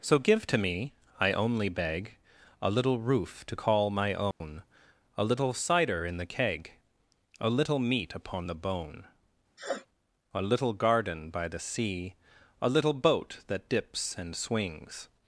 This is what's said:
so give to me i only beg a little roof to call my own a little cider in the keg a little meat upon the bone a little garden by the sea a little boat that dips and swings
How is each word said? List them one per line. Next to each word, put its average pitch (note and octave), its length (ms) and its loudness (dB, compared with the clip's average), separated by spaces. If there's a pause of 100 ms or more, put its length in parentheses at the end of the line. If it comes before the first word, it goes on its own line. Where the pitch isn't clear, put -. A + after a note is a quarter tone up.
so - 160 4
give G#3+ 300 4
to B2+ 100 4
me G2 360 0 (260)
i F#2+ 120 6
only G#2+ 380 2
beg F2 480 -2 (420)
a G2 120 2
little B2 280 2
roof A2+ 460 0
to - 100 -6
call G#2 380 2
my G2+ 240 0
own F2 480 -4 (540)
a G#2 80 0
little B2 280 0
cider A#2+ 520 0
in F2 120 -4
the F2+ 100 -6
keg F2+ 460 -4 (680)
a A2+ 100 2
little C#3+ 300 2
meat A#2+ 340 -2
upon F2 340 -8
the F2 80 -4
bone E2 500 -6 (1300)
a G2 80 -2
little A#2 320 0
garden G2 560 0
by E2+ 200 -4
the E2 120 -6
sea F#2 540 -4 (480)
a B2 80 2
little D3+ 240 2
boat C3+ 520 0
that G2 240 -4
dips - 480 -4
and E2+ 200 -8
swings - 720 -4 (180)